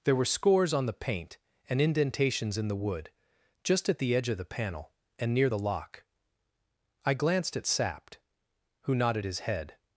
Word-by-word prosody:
There 140 - +5
were 130 0 +2
scores 185 +3 +5
on 140 -3 +2
the 115 - -2
paint 95 -5 -6 0.3
and 130 +2 +2
indentations 135 -8 +2
in 110 -1 -2
the 100 - -2
wood, 100 -5 -5 0.5
just 185 +1 +2
at 180 - +2
the 125 -2 +2
edge 125 -1 +1
of 115 - -1
the 95 - -8
panel - - -6 0.3
and 115 0 0
near 135 +2 +5
the 110 -5 -1
lock. 100 0 -5 1.0
I 140 - +4
glanced 160 +6 +1
at - - -6
Sapt, - - -1 0.6
who 135 - +1
nodded 115 -4 +1
his 95 -2 -3
head. - - -4
125 Hz, 180 wpm, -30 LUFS, 105-145 Hz, 1.0 s, There